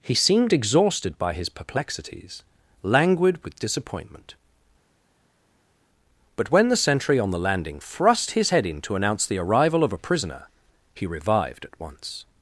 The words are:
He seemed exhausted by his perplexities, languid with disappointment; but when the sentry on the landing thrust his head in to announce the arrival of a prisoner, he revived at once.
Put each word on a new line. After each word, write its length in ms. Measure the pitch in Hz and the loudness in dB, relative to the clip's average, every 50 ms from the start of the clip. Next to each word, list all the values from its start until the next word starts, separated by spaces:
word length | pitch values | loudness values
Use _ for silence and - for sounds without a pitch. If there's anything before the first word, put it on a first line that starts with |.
He 140 | _ - 123 | _ -2 -2
seemed 360 | - - - 190 226 247 233 | 0 2 4 4 4 4 4
exhausted 680 | 185 147 113 104 120 165 202 202 - - - 95 80 _ | 2 2 2 4 4 4 4 4 0 -2 -6 -6 -4 _
by 140 | 87 87 82 | -4 -4 -2
his 160 | 90 87 - | -4 -6 -8
perplexities, 920 | _ - - - - 131 147 - - - - - - 85 87 92 - - _ _ _ _ _ _ _ _ | _ -10 -16 -6 -4 -6 -4 -4 -10 -12 -12 -14 -16 -16 -16 -18 -20 -20 _ _ _ _ _ _ _ _
languid 640 | - 95 117 139 160 185 185 165 180 185 180 - - | -2 2 4 4 4 4 2 4 2 0 0 0 -10
with 160 | 131 - - | -16 -10 -8
disappointment; 760 | - 107 - - - - - 87 73 - 73 - - - - _ _ _ _ _ _ _ _ _ _ _ _ _ _ _ _ _ _ _ _ _ _ _ _ _ _ _ _ _ _ _ _ _ _ _ _ _ _ _ _ | -6 -4 -4 -6 -6 -6 -10 -10 -10 -12 -20 -20 -20 -20 -20 _ _ _ _ _ _ _ _ _ _ _ _ _ _ _ _ _ _ _ _ _ _ _ _ _ _ _ _ _ _ _ _ _ _ _ _ _ _ _ _
but 160 | - - - | -6 0 4
when 160 | - 190 226 | 4 4 6
the 100 | 247 247 | 4 2
sentry 440 | - - 147 143 135 - - 143 127 | 2 2 2 2 2 2 2 2 2
on 100 | 104 95 | 2 0
the 80 | 92 85 | -2 0
landing 400 | 90 95 98 95 80 78 73 71 | 0 0 0 0 -2 -6 -10 -12
thrust 520 | - - - - 170 220 240 - - - | -16 -16 -6 2 4 4 4 4 -2 -2
his 180 | - 226 208 | -2 0 0
head 180 | - - 165 104 | 2 2 2 0
in 160 | 87 78 76 | 0 -6 -8
to 160 | - - 104 | -6 -4 -2
announce 300 | 95 98 104 107 101 - | 0 0 0 0 0 -2
the 120 | - 104 92 | -4 -2 -4
arrival 460 | 85 90 107 123 151 165 156 165 160 | 0 2 4 4 4 4 2 2 0
of 80 | 113 | 0
a 60 | 95 82 | -2 -6
prisoner, 500 | - - 175 165 98 80 65 - - _ _ _ _ _ _ _ _ _ _ | -2 -2 -2 -2 -2 -6 -10 -14 -18 _ _ _ _ _ _ _ _ _ _
he 100 | - 101 | -8 -8
revived 640 | 87 85 78 78 107 107 107 82 64 - - - | -6 -6 -4 0 2 2 2 0 -2 -8 -14 -18
at 120 | - - _ | -20 -14 _
once. 460 | 82 76 69 _ - - - - - _ _ _ | -14 -14 -14 _ -14 -14 -14 -14 -18 _ _ _